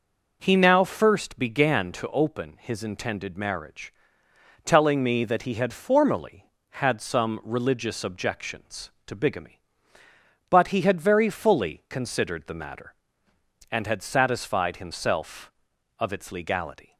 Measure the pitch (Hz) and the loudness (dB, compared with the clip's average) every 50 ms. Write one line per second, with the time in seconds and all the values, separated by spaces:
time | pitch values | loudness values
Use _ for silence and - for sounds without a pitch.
0 | _ _ _ _ _ _ _ _ - - 190 190 185 180 185 185 190 - - - | _ _ _ _ _ _ _ _ 2 4 4 6 8 8 8 6 4 2 0 2
1 | 220 214 208 - - - - - 127 117 110 143 147 156 147 110 92 90 87 - | 2 4 4 2 -2 -10 -6 -6 -6 -4 2 2 2 4 4 0 0 -2 -6 -8
2 | - - - 131 156 151 _ - 82 78 - _ - - 117 95 113 107 101 - | -10 -4 0 0 0 0 _ -8 -10 -10 -14 _ -8 -8 -8 -6 -6 -8 -8 -6
3 | - 120 107 98 95 98 82 92 104 101 95 85 76 69 _ - - - _ _ | -6 -6 -6 -6 -8 -10 -8 -6 -4 -4 -4 -6 -8 -12 _ -18 -18 -18 _ _
4 | _ _ _ _ _ _ _ _ _ _ _ _ _ - 175 156 151 151 147 139 | _ _ _ _ _ _ _ _ _ _ _ _ _ 4 6 6 6 6 2 2
5 | 127 123 120 117 117 104 117 110 - 131 113 104 123 120 - - - - 254 285 | 2 0 0 0 0 -2 -4 -4 -4 -6 -4 -4 -4 -4 -6 -12 -2 2 4 4
6 | 302 262 120 90 71 - - 98 _ _ _ _ _ _ - - 143 135 120 107 | 4 4 0 -2 -6 -12 -18 -20 _ _ _ _ _ _ -8 -2 0 0 0 -2
7 | - - - 123 113 113 110 104 - 110 113 123 120 131 131 117 113 110 98 - | -6 -2 0 0 0 0 -4 -6 -6 -4 -4 0 0 0 0 0 -2 -6 -6 -4
8 | - 101 90 - - 110 - _ - - - - _ _ - - - - _ _ | -8 -8 -8 -4 -4 -4 -4 _ -12 -14 -14 -14 _ _ -16 -16 -16 -16 _ _
9 | _ - 110 101 143 139 - 110 78 - _ _ _ _ _ _ _ _ _ - | _ -16 -8 -2 -2 -2 -2 -4 -16 -16 _ _ _ _ _ _ _ _ _ -20
10 | - _ _ _ _ _ _ _ _ _ - 180 175 - 196 196 156 190 196 165 | -20 _ _ _ _ _ _ _ _ _ 6 6 6 6 0 2 4 2 2 4
11 | 147 202 208 214 226 214 - - - 220 202 139 95 80 73 - _ _ - 131 | 4 4 4 4 4 2 -2 2 4 4 4 4 2 -4 -6 -10 _ _ -6 -6
12 | 123 - - - 110 90 87 80 76 - 85 82 76 71 67 - - - _ _ | -6 -4 -2 -2 -2 -2 -4 -8 -8 -10 -10 -10 -10 -12 -12 -16 -18 -20 _ _
13 | _ _ _ _ _ _ _ _ _ _ _ _ - _ 113 113 104 110 110 98 | _ _ _ _ _ _ _ _ _ _ _ _ -12 _ -6 -4 -2 -2 -4 -6
14 | - - - 139 131 123 123 - - - - 95 90 87 90 - 95 85 - - | -6 -2 2 2 2 2 0 -4 -4 -4 -2 -2 -2 -2 -4 -8 -12 -12 -12 -4
15 | - 120 95 80 76 - - - - - _ _ _ _ _ _ _ _ _ _ | -2 0 0 0 -2 -8 -16 -20 -20 -20 _ _ _ _ _ _ _ _ _ _
16 | 113 98 101 95 - - 98 90 85 82 95 90 85 76 67 - - _ _ | -4 -4 -4 -10 -10 -10 -10 -10 -4 -4 -4 -4 -4 -8 -12 -18 -20 _ _